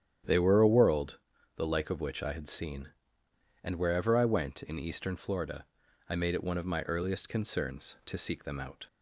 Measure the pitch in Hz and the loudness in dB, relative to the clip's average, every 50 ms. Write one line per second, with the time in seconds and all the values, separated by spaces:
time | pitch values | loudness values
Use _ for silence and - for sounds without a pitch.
0 | _ _ _ _ _ - 80 90 87 92 98 107 110 107 110 123 117 90 76 73 | _ _ _ _ _ 2 2 4 6 6 6 8 8 8 8 8 8 6 6 2
1 | 73 - - _ _ _ _ _ _ _ _ - - 80 80 78 78 - 95 78 | 0 -4 -10 _ _ _ _ _ _ _ _ -4 -2 0 0 -2 0 -2 -4 -4
2 | 78 71 69 - - 73 76 78 76 - - - 85 78 71 71 69 - _ _ | -4 -6 -6 -6 -6 -6 -6 -6 -4 -2 -2 -2 -2 -6 -8 -10 -12 -14 _ _
3 | _ _ _ _ _ _ _ _ _ _ _ _ - - 90 82 90 85 87 90 | _ _ _ _ _ _ _ _ _ _ _ _ -6 -6 -2 0 0 0 0 2
4 | 87 113 113 120 120 117 110 87 73 69 - - - - 76 73 71 85 80 - | 2 2 4 4 4 4 2 0 0 -2 -6 -10 -8 -6 -6 -6 -4 -4 -6 -4
5 | - 95 92 - - - 98 90 82 71 73 71 - _ _ _ _ _ _ _ | -4 -4 -6 -6 -4 -4 -4 -2 -2 -4 -6 -10 -12 _ _ _ _ _ _ _
6 | _ - 87 87 85 87 87 - - 90 87 87 85 90 85 80 - - 82 85 | _ -6 -4 -2 0 0 0 -2 -2 -2 -2 -2 -2 -2 -4 -4 -2 -4 -4 -2
7 | 90 95 95 - - - - 110 107 - - 90 73 67 65 65 - - - - | -2 -2 -2 -4 -4 -4 -4 -4 -2 0 -2 -2 -2 -4 -6 -6 -6 -6 -6 -6
8 | _ - - 92 - - 76 - - 73 71 69 65 65 69 _ - - _ _ | _ -6 -2 -2 -2 -2 -2 -4 -6 -8 -6 -6 -8 -10 -12 _ -20 -20 _ _